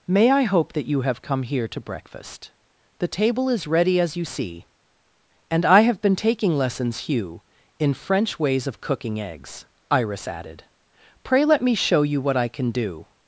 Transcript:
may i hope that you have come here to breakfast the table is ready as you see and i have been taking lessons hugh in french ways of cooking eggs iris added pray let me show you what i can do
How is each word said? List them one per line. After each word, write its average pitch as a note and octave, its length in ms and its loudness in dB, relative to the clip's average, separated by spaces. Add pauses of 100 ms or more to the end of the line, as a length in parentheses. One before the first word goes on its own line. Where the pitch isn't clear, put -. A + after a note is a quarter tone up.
may G3+ 240 4
i C#4 120 4
hope F3 300 0
that C3+ 140 -4
you C#3+ 140 0
have B2 200 -2
come C3+ 220 -2
here B2 240 -4
to - 120 -8
breakfast - 720 -14 (480)
the - 80 -2
table A#3 420 0
is A3+ 180 -2
ready F3 320 2
as F3 160 -2
you E3+ 100 -4
see F2 420 -8 (880)
and E3 140 0
i F#3 160 8
have A3+ 200 2
been G3 140 4
taking A3 420 0
lessons B2 420 -2
hugh G2+ 420 -4 (380)
in C#3+ 140 2
french G3 460 -2
ways C3+ 260 0
of C3 140 -6
cooking A2 400 -4
eggs E2 460 -10 (260)
iris A2 340 0
added E2+ 380 -10 (600)
pray C4+ 180 4
let D4+ 180 4
me B3 140 2
show D#3+ 280 2
you D3 180 0
what C3 160 0
i A#2+ 100 2
can B2 240 -2
do F#2+ 360 -4 (220)